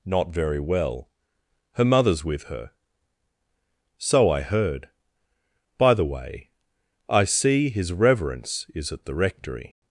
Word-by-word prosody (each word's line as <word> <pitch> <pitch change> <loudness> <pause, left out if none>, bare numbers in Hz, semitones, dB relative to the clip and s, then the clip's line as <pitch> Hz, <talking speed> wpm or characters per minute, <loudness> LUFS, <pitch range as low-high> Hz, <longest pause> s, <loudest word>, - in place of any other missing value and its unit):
"Not 90 -2 -2
very 80 -3 -2
well 90 +5 -3 0.6
her 120 - +2
mother's 120 -11 +3
with 75 -3 -5
her." - - -12 1.3
"So - - +4
I 70 - -1
heard. 95 -3 -3 0.9
By 130 -1 +7
the 105 - 0
way, 65 -3 -10 0.6
I 105 - +4
see 135 +8 +2
his 95 -7 -4
reverence 110 - +1
is 80 -1 -6
at - - -12
the - - -9
rectory." 95 +3 -5
90 Hz, 125 wpm, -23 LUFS, 75-120 Hz, 1.3 s, By